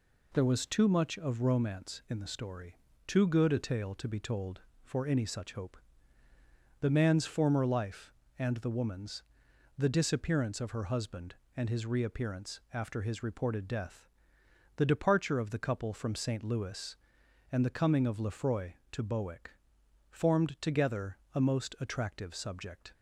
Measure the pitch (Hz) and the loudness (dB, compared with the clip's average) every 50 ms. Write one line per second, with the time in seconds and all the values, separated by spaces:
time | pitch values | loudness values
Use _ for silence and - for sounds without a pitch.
0 | _ _ _ _ _ _ - 151 131 127 127 120 - _ - - 214 208 180 170 | _ _ _ _ _ _ 0 2 4 4 4 2 0 _ 4 4 6 6 6 4
1 | 160 - - 202 170 139 120 113 120 127 127 123 117 107 95 95 92 - - - | 2 0 -4 -4 -2 -2 -2 2 2 2 4 4 2 0 -4 -8 -10 -12 -14 -14
2 | - - 120 107 101 - - - 117 98 92 90 90 87 - _ _ _ _ _ | -8 -6 -6 -6 -6 -8 -10 -10 -8 -10 -10 -12 -12 -16 -18 _ _ _ _ _
3 | _ - - 185 208 180 156 160 160 160 143 123 - - 131 113 104 95 98 - | _ 2 4 4 6 6 6 4 4 4 4 0 0 -2 -2 -2 -2 -6 -6 -8
4 | - 120 110 107 - - 117 101 95 92 92 - - _ _ - - - - 131 | -6 -6 -6 -6 -4 -4 -4 -4 -4 -6 -8 -12 -16 _ _ -20 -16 -6 -4 -4
5 | 131 147 143 127 113 101 - 92 87 - - 101 92 92 - - _ - _ - | 0 2 0 0 0 0 -6 -8 -10 -10 -10 -10 -10 -10 -14 -20 _ -20 _ -20
6 | - _ _ - - - - - - - - _ _ _ - _ - 139 139 151 | -20 _ _ -20 -20 -20 -20 -20 -20 -20 -20 _ _ _ -6 _ 2 4 6 6
7 | 160 165 160 160 - - - - 156 147 143 139 131 123 123 123 107 98 95 - | 8 8 6 4 2 0 0 2 4 6 6 4 4 4 2 0 0 -4 -8 -14
8 | - - _ _ _ - _ - 131 123 123 113 - 123 113 120 123 110 92 92 | -20 -20 _ _ _ -20 _ -4 -2 -2 -2 -2 -2 -4 -2 0 -2 -2 -4 -6
9 | 101 104 - - _ _ _ _ _ _ _ _ _ _ _ - 135 139 123 165 | -10 -10 -12 -12 _ _ _ _ _ _ _ _ _ _ _ 0 0 2 2 2
10 | 156 - 151 135 - - 165 147 123 110 104 - 123 107 - 117 104 90 127 123 | 2 2 0 -2 0 0 0 2 0 0 -2 -4 -6 -4 -4 -4 -2 0 -2 -2
11 | 107 - - 90 87 90 - - _ _ _ - 123 107 120 117 110 113 120 123 | -2 -4 -8 -10 -10 -12 -14 -18 _ _ _ -4 -2 -2 -2 -2 -2 -2 -2 0
12 | 117 110 _ - 123 107 95 92 98 - - - _ _ - 120 110 - - 120 | -2 -2 _ -4 -4 -4 -4 -6 -10 -12 -14 -16 _ _ -8 -8 -6 -4 -6 -4
13 | 101 117 113 - - 113 - - 135 120 110 104 98 95 123 110 92 85 - - | -4 -4 -4 -4 -4 -6 -4 -2 -2 -2 -2 -2 -4 -4 -4 -4 -4 -6 -12 -20
14 | - _ _ _ _ _ _ _ _ _ _ _ _ _ _ - 151 135 151 - | -20 _ _ _ _ _ _ _ _ _ _ _ _ _ _ 0 2 2 2 2
15 | - 190 196 190 - - 151 127 113 104 110 110 - - 123 - - 110 104 - | 4 4 4 4 2 0 -2 -2 -2 -2 -4 -4 -2 -4 -4 -2 -4 -6 -6 -4
16 | - 117 104 - - - 113 107 104 107 117 113 101 92 - - - - - _ | -4 -4 -4 -2 -2 -4 -4 -4 -2 -2 -2 -2 -2 -4 -8 -10 -12 -12 -14 _
17 | _ _ _ _ _ _ _ _ _ _ - 127 123 123 _ - 165 160 156 139 | _ _ _ _ _ _ _ _ _ _ 0 2 2 2 _ 2 2 4 4 4
18 | 127 120 107 104 110 107 - - - 139 120 104 92 87 - _ _ _ - - | 2 2 0 -2 -4 -4 -4 -2 0 0 0 0 -2 -6 -12 _ _ _ -6 -6
19 | 117 101 117 110 101 90 82 - _ - - _ _ _ _ _ _ _ _ _ | -4 -2 -2 -2 -2 -4 -8 -12 _ -20 -20 _ _ _ _ _ _ _ _ _
20 | _ _ - - - 165 160 160 165 151 139 _ - 160 147 147 143 131 110 101 | _ _ -6 2 4 4 6 4 4 2 -2 _ -4 0 2 2 2 2 0 -2
21 | 98 98 95 _ _ _ - 143 131 139 135 131 - - - - 135 - - - | -4 -6 -10 _ _ _ 0 2 4 4 4 2 -2 -4 -8 -8 -8 -6 -4 -4
22 | 117 101 - - 101 90 - - - 104 92 92 - 95 87 _ _ - - _ | -4 -4 -6 -8 -10 -10 -8 -8 -8 -8 -8 -8 -10 -12 -12 _ _ -20 -20 _